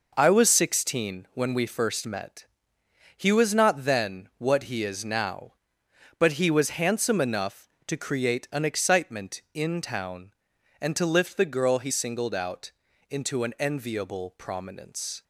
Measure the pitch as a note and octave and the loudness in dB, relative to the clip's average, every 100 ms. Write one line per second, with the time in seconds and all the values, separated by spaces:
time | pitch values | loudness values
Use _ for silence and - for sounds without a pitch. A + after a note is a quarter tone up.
0 | _ - D3+ G#3 A#3 - E3+ - - C3 | _ 4 6 6 6 4 2 -2 -2 -4
1 | G#2 F#2 - - B2+ B2 A#2 - A2 - | -4 -8 -12 -4 -2 0 -2 -2 -2 -2
2 | A#2 G2 - - _ _ _ _ _ _ | -6 -8 -10 -18 _ _ _ _ _ _
3 | _ _ F#3+ G#3+ A3+ G#3+ A3 C#3 C3+ C3 | _ _ 2 4 4 6 4 4 2 2
4 | G#2 F#2 G#2 _ A#2+ C#3 A#2+ A#2+ G#2 G2 | 0 -6 -16 _ 2 2 0 -4 -2 -4
5 | A2 A2 G#2 F#2+ - _ _ _ _ _ | -4 -2 -2 -6 -16 _ _ _ _ _
6 | - _ E3 C#3+ F3+ D3+ C#3+ - E3+ A3 | -20 _ 2 4 4 4 2 0 0 0
7 | - G#3 B2+ A2 G2 - _ _ - D#3 | 0 2 2 0 -4 -8 _ _ -8 -8
8 | - C#3 B2+ A#2+ - D3 D#3 - - F#3 | -4 0 2 0 -4 -2 -2 -2 2 2
9 | D#3 A2 F#2+ - _ D3+ D#3 E3+ - A2+ | 2 -10 -10 -14 _ -6 -4 -4 -4 -6
10 | F#2 F2+ F#2+ _ _ _ _ _ D3 D3+ | -6 -10 -16 _ _ _ _ _ -4 -2
11 | E3+ E3+ F3+ - F#3 B2+ B2+ B2+ C3+ - | 2 2 2 0 0 2 2 2 0 -4
12 | B2 A#2 A#2+ G2 F2+ F#2 - _ _ _ | -4 -4 -2 -2 -4 -8 -14 _ _ _
13 | _ C#3 C3 C3+ A#2 - C#3+ D3 A#2 G#2+ | _ -6 -4 -2 -4 -2 -4 -2 -4 -4
14 | G2 G2 F#2 _ - F#2 F#2+ F#2+ - - | -4 -6 -8 _ -8 -8 -8 -14 -14 -10
15 | - - | -10 -10